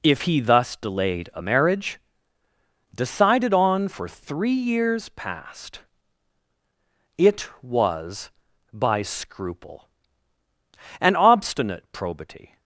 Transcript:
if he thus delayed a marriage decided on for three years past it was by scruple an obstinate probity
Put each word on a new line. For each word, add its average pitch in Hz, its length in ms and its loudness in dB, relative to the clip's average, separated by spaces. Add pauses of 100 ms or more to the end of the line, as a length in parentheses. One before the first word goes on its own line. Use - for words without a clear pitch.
if 143 200 4
he 165 180 0
thus 120 380 4
delayed 95 560 -2
a - 80 -12
marriage 143 600 0 (920)
decided 208 600 2
on 190 340 2
for 90 200 -10
three 170 440 -6
years 233 580 -2
past - 720 -12 (1400)
it 202 320 4 (140)
was 98 680 -2 (420)
by 107 300 0
scruple - 880 -12 (1120)
an 185 140 4
obstinate 170 800 2
probity 82 600 -10 (140)